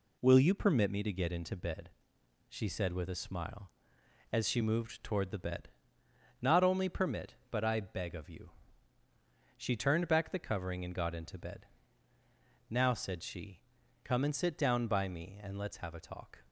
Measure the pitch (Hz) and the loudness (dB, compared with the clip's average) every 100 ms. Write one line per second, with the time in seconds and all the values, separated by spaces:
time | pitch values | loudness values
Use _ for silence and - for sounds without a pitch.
0 | _ _ 127 131 147 202 208 135 101 101 | _ _ 8 10 8 4 4 4 4 2
1 | 104 92 85 85 85 92 87 80 82 _ | -2 0 0 0 -4 -4 -4 -4 -10 _
2 | _ _ _ _ _ - 104 - 95 90 | _ _ _ _ _ -4 -4 0 0 0
3 | 87 90 - 92 82 - 101 _ _ _ | -2 -4 -6 -4 -6 -8 -14 _ _ _
4 | _ _ _ 113 110 123 110 113 113 - | _ _ _ 0 2 2 2 2 0 -10
5 | - 104 95 92 87 85 - _ _ _ | -2 0 0 -2 -4 -6 -10 _ _ _
6 | _ _ - _ 123 170 185 185 185 - | _ _ -20 _ 2 4 4 2 -2 0
7 | 180 98 - - _ 110 110 110 95 95 | -2 -2 -6 -14 _ -2 0 0 -2 -4
8 | 87 85 76 85 85 - - - _ _ | -4 -6 -10 -14 -14 -20 -20 -20 _ _
9 | _ _ _ _ _ _ - 117 139 160 | _ _ _ _ _ _ -4 0 2 2
10 | 175 160 - 185 - 101 92 90 90 90 | 2 0 0 -8 -2 -2 -2 -2 -4 -2
11 | 85 82 82 87 87 87 - _ _ _ | -2 -2 -8 -10 -10 -12 -18 _ _ _
12 | _ _ _ _ _ _ _ 117 127 117 | _ _ _ _ _ _ _ 0 2 2
13 | - 87 - 90 92 90 _ _ _ _ | -2 -6 -6 -10 -10 -14 _ _ _ _
14 | - 127 143 143 175 160 135 120 117 101 | -2 0 0 0 -4 0 2 2 2 0
15 | 95 87 87 101 101 98 101 - 85 82 | 0 -4 -10 -10 -8 -4 -6 -6 -8 -10
16 | - - - - - | -10 -14 -14 -20 -20